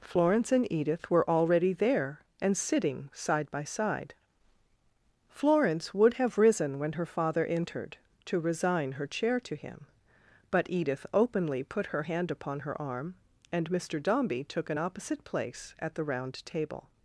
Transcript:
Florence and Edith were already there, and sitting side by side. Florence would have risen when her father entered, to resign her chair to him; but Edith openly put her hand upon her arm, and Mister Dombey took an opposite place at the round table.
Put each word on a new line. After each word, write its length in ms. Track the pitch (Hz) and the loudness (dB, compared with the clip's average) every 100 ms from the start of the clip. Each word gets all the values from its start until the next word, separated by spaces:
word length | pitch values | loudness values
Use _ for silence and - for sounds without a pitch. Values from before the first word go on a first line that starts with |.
Florence 500 | - 185 170 214 233 | 0 2 4 2 2
and 180 | 262 240 | 0 2
Edith 400 | 160 147 165 - | 0 0 -2 2
were 200 | 175 - | 4 4
already 420 | 165 165 170 185 | 2 4 4 4
there, 500 | 180 214 254 135 147 _ _ | 2 2 2 0 -6 _ _
and 160 | 196 196 | 0 0
sitting 520 | - 311 165 127 139 | 0 0 0 -2 -10
side 360 | - - 151 151 | -8 -2 0 0
by 140 | 143 | -6
side. 500 | 147 - 214 139 - - _ _ _ _ _ _ _ _ _ _ _ | -6 -4 -2 -2 -6 -18 _ _ _ _ _ _ _ _ _ _ _
Florence 640 | - 285 302 226 160 - | 0 4 4 4 0 -4
would 220 | 190 220 | 4 4
have 240 | 233 254 - | 6 0 6
risen 400 | 220 214 143 139 | 6 6 -2 -2
when 140 | 151 | -4
her 120 | 156 | -2
father 400 | 165 - 160 165 | -4 0 0 2
entered, 520 | 160 170 170 123 - - _ _ | 0 0 -2 -6 -10 -14 _ _
to 140 | - 180 | -4 -2
resign 540 | 160 165 180 180 135 | 0 0 0 0 -2
her 140 | 131 143 | -4 -8
chair 320 | - 220 247 | -2 -2 -2
to 160 | - | -4
him; 320 | 147 - - - _ _ _ _ _ _ | -10 -10 -16 -20 _ _ _ _ _ _
but 200 | 185 - | 0 2
Edith 360 | 180 147 135 - | 0 0 -2 0
openly 480 | 196 240 202 165 131 | 2 4 2 0 -2
put 260 | 139 - - | -4 -6 -4
her 160 | 147 | -4
hand 300 | 151 165 175 | -2 -4 -4
upon 280 | 147 147 139 | -4 -6 -6
her 200 | 139 - | -6 -6
arm, 360 | 143 123 160 185 _ _ _ | -6 -6 -8 -12 _ _ _
and 180 | 175 165 | -4 -2
Mister 300 | 180 - 156 | -4 -2 -2
Dombey 440 | 147 254 233 123 | 0 0 0 -4
took 260 | 143 175 156 | -4 -6 -4
an 100 | 151 | -4
opposite 460 | 175 196 - 302 | -4 -6 -8 -8
place 500 | - 156 113 - - - | -4 -4 -4 -8 -18 -10
at 160 | 160 - | -8 -6
the 80 | |
round 420 | 151 127 131 - - | -4 -4 -4 -10 -8
table. 440 | 165 151 127 - _ | -6 -4 -8 -14 _